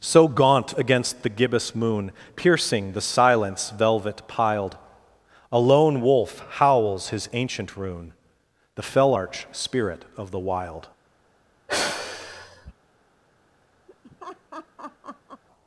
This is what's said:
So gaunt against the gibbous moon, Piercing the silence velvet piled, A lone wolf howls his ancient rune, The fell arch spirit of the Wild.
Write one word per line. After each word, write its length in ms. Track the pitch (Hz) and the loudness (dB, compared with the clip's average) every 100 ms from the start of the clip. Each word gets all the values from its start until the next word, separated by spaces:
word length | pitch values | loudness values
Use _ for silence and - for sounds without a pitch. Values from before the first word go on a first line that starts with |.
So 240 | - 165 160 | 6 6 6
gaunt 460 | 123 135 135 - - | 4 4 4 2 -4
against 420 | 123 127 117 - | 2 2 0 -4
the 80 | 120 | -6
gibbous 460 | 104 123 117 - | 0 0 2 -2
moon, 360 | 113 113 107 98 - - | -2 -2 -2 -6 -12 -20
Piercing 580 | - 180 165 - 113 98 | -2 2 2 0 -2 -4
the 80 | 98 | -6
silence 680 | - - 123 120 98 92 - | -2 4 4 4 0 -6 -10
velvet 540 | 107 110 110 104 - - | 0 2 2 -4 -10 -10
piled, 480 | - 110 107 95 - - _ _ _ _ _ _ | -2 0 0 -4 -10 -20 _ _ _ _ _ _
A 80 | 120 | 2
lone 420 | 123 139 156 139 | 6 6 6 2
wolf 420 | 120 131 98 - - | 2 2 0 -8 -16
howls 560 | - 143 131 107 95 - | 2 4 4 2 -2 -6
his 200 | 110 - | -8 -6
ancient 440 | 120 127 - 95 - | -6 -4 -6 -10 -10
rune, 360 | 95 87 85 _ _ _ _ _ _ | -10 -10 -16 _ _ _ _ _ _
The 80 | - | -14
fell 320 | - 135 139 | -2 2 4
arch 360 | 113 92 - - | 2 -4 -10 -14
spirit 540 | - - 131 104 80 - - | -12 -6 -4 -4 -6 -16 -16
of 140 | 98 | -10
the 80 | 95 | -8
Wild. 480 | 92 92 90 80 - _ _ _ _ _ _ _ - - - - - - - - - - - _ _ _ _ _ _ _ _ _ _ _ _ _ _ _ 349 349 _ 320 320 _ 302 _ - - _ 294 _ _ | -4 -6 -6 -14 -18 _ _ _ _ _ _ _ -8 -6 -4 -8 -12 -14 -16 -20 -20 -20 -20 _ _ _ _ _ _ _ _ _ _ _ _ _ _ _ -20 -20 _ -20 -18 _ -20 _ -20 -20 _ -20 _ _